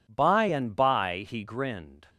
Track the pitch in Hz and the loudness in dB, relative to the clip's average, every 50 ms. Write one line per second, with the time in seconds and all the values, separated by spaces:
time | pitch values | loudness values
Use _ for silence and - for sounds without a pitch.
0 | _ _ 110 - 143 165 190 220 220 202 160 139 127 113 101 110 131 131 131 113 | _ _ -2 2 4 4 4 4 2 0 0 -2 -4 -4 0 2 2 4 4 2
1 | 95 92 87 92 104 - 120 113 101 104 110 123 139 135 113 92 80 71 69 73 | 0 -2 -4 -6 -8 -10 -10 -10 -10 -8 -8 -6 -6 -6 -6 -10 -12 -16 -20 -20
2 | - _ _ | -20 _ _